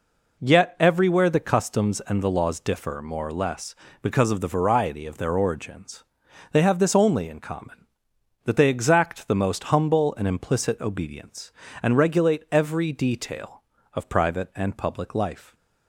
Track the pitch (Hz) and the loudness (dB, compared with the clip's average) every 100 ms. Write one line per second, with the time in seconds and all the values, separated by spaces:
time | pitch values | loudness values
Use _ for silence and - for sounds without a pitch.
0 | _ _ _ _ 127 165 175 - 165 175 | _ _ _ _ 4 4 4 2 2 4
1 | 185 180 180 160 - 123 - 113 104 98 | 2 4 2 0 0 0 0 -2 0 -2
2 | - 101 95 90 85 82 - 90 - 71 | -2 -2 0 0 0 -2 -4 -4 -6 -10
3 | 76 80 78 82 95 80 - - - - | -8 -8 -6 -4 -4 -6 -14 -18 -20 -10
4 | 104 135 113 104 87 90 92 120 95 73 | -4 0 0 0 -2 0 2 2 0 -6
5 | 78 76 85 90 98 76 - 76 98 - | -12 -6 -4 0 -2 -4 -12 -18 -20 -20
6 | _ _ _ - - 151 180 180 190 190 | _ _ _ -20 -2 2 2 2 2 4
7 | 214 127 80 78 - 80 - - _ _ | 4 2 -4 -10 -12 -14 -14 -20 _ _
8 | _ _ _ _ - - 139 123 117 170 | _ _ _ _ -2 2 2 2 2 4
9 | 165 - - 98 95 90 - 151 156 156 | 2 -8 -2 0 0 -2 0 0 2 2
10 | 147 - 98 92 - 127 - 113 110 95 | 0 0 -2 -2 -2 -2 -2 -4 -6 -6
11 | 78 73 - - - _ - - 117 123 | -8 -10 -18 -20 -20 _ -20 -2 2 4
12 | 160 170 165 156 _ 151 151 160 165 139 | 4 4 2 0 _ 0 2 -2 -4 -2
13 | 127 120 - - - - _ _ _ - | -2 -2 -6 -10 -12 -20 _ _ _ -10
14 | - 95 85 85 92 - 98 - 85 - | 0 2 2 -2 -8 -4 -6 -4 -6 -6
15 | 92 107 95 80 - _ _ _ | -6 -4 -4 -6 -20 _ _ _